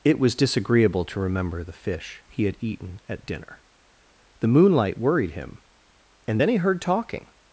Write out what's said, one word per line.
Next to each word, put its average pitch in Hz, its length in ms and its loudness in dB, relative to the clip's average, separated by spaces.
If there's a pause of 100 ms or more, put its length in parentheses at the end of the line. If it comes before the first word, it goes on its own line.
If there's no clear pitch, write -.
It - 160 4
was 127 160 2
disagreeable 110 680 2
to - 140 -8
remember 92 440 -2
the 85 100 -12
fish - 540 -10
he - 180 -2
had 95 140 -2
eaten 95 480 -8
at 92 180 -10
dinner. - 360 -12 (760)
The 113 80 0
moonlight 135 500 4
worried 123 340 0
him, 73 300 -14 (640)
and 110 140 0
then 151 100 2
he 247 80 0
heard 185 240 -2
talking. - 460 -4 (260)